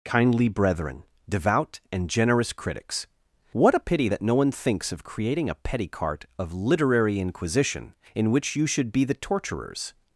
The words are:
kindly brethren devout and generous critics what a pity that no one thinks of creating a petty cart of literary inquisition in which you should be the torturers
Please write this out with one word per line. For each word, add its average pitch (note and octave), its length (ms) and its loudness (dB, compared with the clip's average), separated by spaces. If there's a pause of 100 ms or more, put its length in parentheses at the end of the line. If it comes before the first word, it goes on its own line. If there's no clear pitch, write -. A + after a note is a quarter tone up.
kindly A#2+ 460 4
brethren E2+ 540 0 (260)
devout G#2 500 0 (120)
and F2+ 180 -2
generous A#2 440 2
critics - 540 -8 (460)
what F3+ 220 6
a E4 40 2
pity D3 320 0
that G2 140 0
no A2+ 140 2
one C#3 160 4
thinks - 420 -2
of E2+ 100 -10
creating B2 460 -4
a E2 60 -4
petty A2+ 320 -4
cart D#2 380 -6 (120)
of E2+ 160 -6
literary A#2 640 2
inquisition F2+ 760 -2 (200)
in A2 160 2
which C#3+ 240 0
you D3+ 120 0
should B2 260 -2
be C3+ 120 2
the C3+ 100 -2
torturers - 800 -6 (220)